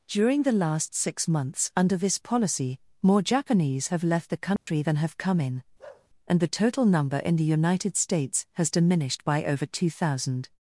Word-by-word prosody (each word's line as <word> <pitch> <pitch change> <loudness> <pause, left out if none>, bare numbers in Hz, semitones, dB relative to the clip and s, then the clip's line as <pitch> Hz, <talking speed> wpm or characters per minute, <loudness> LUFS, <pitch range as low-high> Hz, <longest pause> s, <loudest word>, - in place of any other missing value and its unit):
During 240 +8 +2
the 275 - +2
last 160 -8 0
six 175 -1 -1
months 155 -2 -1
under 185 +1 +3
this 190 -1 +1
policy 145 - -2 0.2
more 195 +2 +6
Japanese 175 - +1
have 175 -1 -3
left 170 -1 0
the 170 - -3
country 170 -3 -2
than 155 +1 0
have 155 +1 -3
come 185 -2 0
in, 130 -3 -4 0.6
and 175 +1 +3
the 175 - +2
total 235 - +1
number 150 -8 +3
in 170 +2 0
the 160 - +1
United 170 +5 +1
States 155 -9 +1
has 170 -4 0
diminished 170 -6 +1
by 150 0 0
over 145 0 -1
two 175 +4 -2
thousand. 135 -5 -3
170 Hz, 180 wpm, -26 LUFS, 150-190 Hz, 0.6 s, more